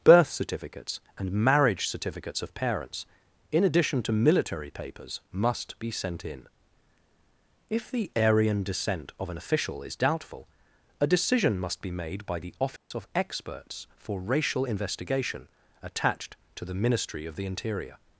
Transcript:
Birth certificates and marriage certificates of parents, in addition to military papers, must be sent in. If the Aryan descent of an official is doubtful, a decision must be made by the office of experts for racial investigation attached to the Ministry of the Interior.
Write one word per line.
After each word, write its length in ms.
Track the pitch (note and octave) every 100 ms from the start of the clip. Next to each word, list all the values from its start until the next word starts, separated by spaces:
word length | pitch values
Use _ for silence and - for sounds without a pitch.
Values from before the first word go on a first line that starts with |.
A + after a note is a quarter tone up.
Birth 280 | - E3+ A#2+
certificates 680 | - F#2+ F2 - - - - _ -
and 120 | F#2+
marriage 560 | G2+ A#2+ D3 C3+ G2 -
certificates 540 | - G2 E2+ E2+ -
of 140 | E2+
parents, 500 | - B2+ G2 C2+ - - _ _ _ _
in 120 | D#3+
addition 380 | G3 D3 D#3+ C3
to 80 | A2+
military 600 | G#2+ B2+ F3 - E2 D2
papers, 500 | - C#2+ - C2 - _
must 460 | F#2 A#2 - - -
be 140 | A2+
sent 340 | - F#2+ E2+
in. 200 | E2 C2+ A1+ _ _ _ _ _ _ _ _ _ _ _ _
If 220 | A3+ -
the 180 | B3 G#3
Aryan 480 | - A2 A2 A2 G#2
descent 480 | F#2+ F#2 - F2+ C#2 -
of 100 | F2+
an 80 | E2
official 460 | - D#3 - C#2
is 120 | C#2
doubtful, 540 | - C3+ D#3+ - C2+ - _ _ _ _ _
a 40 | D3
decision 540 | F3 - B3 F3 F#2+
must 220 | F2+ -
be 100 | F#2
made 340 | F2+ D#2+ G2+ G#2
by 140 | F2
the 140 | F2 -
office 360 | C3+ - _ A#2+
of 120 | -
experts 760 | F3 F#3+ - - C#2 - - - _
for 240 | - G2
racial 440 | F#2 C#3+ D3+ B2+
investigation 840 | C3 G2+ G2+ - - C3+ B2+ - - _ _ _
attached 540 | F#2 - C#3 - - - _ -
to 100 | F2+
the 80 |
Ministry 520 | F#2 A#2 A#2+ - D#2 D#2+
of 100 | D#2
the 100 | F#2+
Interior. 520 | F#2 A2+ G2+ C2 - _